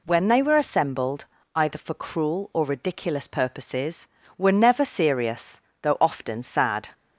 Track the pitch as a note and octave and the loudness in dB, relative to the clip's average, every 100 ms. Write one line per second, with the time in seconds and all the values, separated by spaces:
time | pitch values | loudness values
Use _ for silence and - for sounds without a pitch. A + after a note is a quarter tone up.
0 | - E3+ G3 B3 C#4 D4+ - F#3 C#3+ C3 | 2 2 4 2 4 2 2 0 0 -2
1 | B2+ C#3+ - _ _ D#3+ D#3 - - D#3 | -2 -4 -12 _ _ -2 -2 -2 -10 -10
2 | - E3+ D#3 F3 G3+ E3 C#3+ C#3 F3+ - | -6 -2 -2 -2 -4 -4 -2 -2 -4 -6
3 | F3 C#3+ - - B2+ - - B2+ D3 - | -4 -4 -4 -2 -2 -4 -6 -4 -4 -8
4 | - _ _ - F#3+ G3 A#3 B3 C#4+ - | -16 _ _ 0 2 6 4 4 0 2
5 | D#3 C3 A#2 A#2 - - _ _ D3+ D3 | 2 2 -2 -4 -8 -10 _ _ -2 2
6 | D#3+ - - A2 B2 - B2 G#2+ - _ | 2 0 -6 -6 -2 0 2 0 -6 _
7 | _ | _